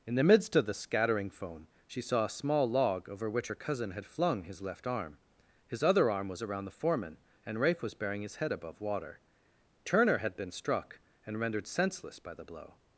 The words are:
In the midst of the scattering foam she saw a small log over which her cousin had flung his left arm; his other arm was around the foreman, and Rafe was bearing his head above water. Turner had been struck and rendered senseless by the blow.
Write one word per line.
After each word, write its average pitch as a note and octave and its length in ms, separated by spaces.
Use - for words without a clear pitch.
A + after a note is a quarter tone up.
In A#2 80
the C3 80
midst G3 320
of C3+ 100
the G#2 80
scattering A2 560
foam E2 380
she - 160
saw A#2 240
a - 140
small C#3+ 280
log A2+ 400
over G2+ 220
which A2+ 200
her G#2 100
cousin A#2+ 340
had G2 140
flung D3 400
his F#2 160
left F#2+ 260
arm; F#2 320
his A#2 160
other E3+ 260
arm G2 200
was F#2 120
around G2 260
the - 120
foreman, A#2+ 380
and A2 140
Rafe E3 240
was A2 120
bearing G#2 280
his G#2 140
head D3+ 160
above E2 280
water. G2+ 380
Turner F#3+ 340
had G#2 180
been F2+ 160
struck - 480
and G#2+ 140
rendered G#2+ 260
senseless - 540
by F2 120
the E2 120
blow. D#2+ 300